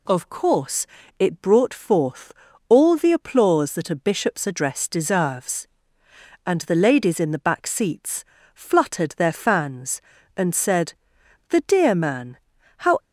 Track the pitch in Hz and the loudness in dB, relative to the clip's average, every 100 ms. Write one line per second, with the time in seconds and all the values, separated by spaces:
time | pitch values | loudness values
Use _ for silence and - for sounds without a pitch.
0 | - 180 - - 359 202 135 - - - | 0 -2 -2 -4 0 0 -2 -8 -8 -16
1 | - _ 190 170 190 220 262 - - 190 | -20 _ -2 -2 2 2 2 -6 0 0
2 | 131 - - - _ _ _ 240 330 330 | 0 -6 -20 -20 _ _ _ 6 6 4
3 | 339 339 - 262 202 160 147 - - 151 | 2 0 0 2 4 2 0 -6 -6 -4
4 | - 196 - - 202 175 143 - - 170 | -4 -2 -4 -4 -8 -4 -4 -4 -6 -4
5 | 156 190 151 127 - - - _ _ _ | -2 0 0 -4 -10 -12 -12 _ _ _
6 | _ - - - - 175 - 170 208 285 | _ -20 -20 -12 -6 -6 -2 2 4 4
7 | 202 165 160 151 - - - - 180 - | 2 0 -2 -2 -2 -4 -6 -4 -4 -4
8 | - - - _ _ _ - 349 294 - | -10 -12 -14 _ _ _ 0 0 0 -4
9 | 156 - 170 - 240 190 143 131 131 - | -6 0 -2 0 0 0 -2 -10 -10 -12
10 | _ _ _ - 180 165 - 180 165 - | _ _ _ -4 -4 -2 -2 -2 -2 -10
11 | _ _ _ _ _ 349 - 392 311 180 | _ _ _ _ _ -2 2 2 4 2
12 | 156 131 123 123 _ _ _ _ 349 339 | -2 -6 -12 -18 _ _ _ _ 0 0
13 | _ | _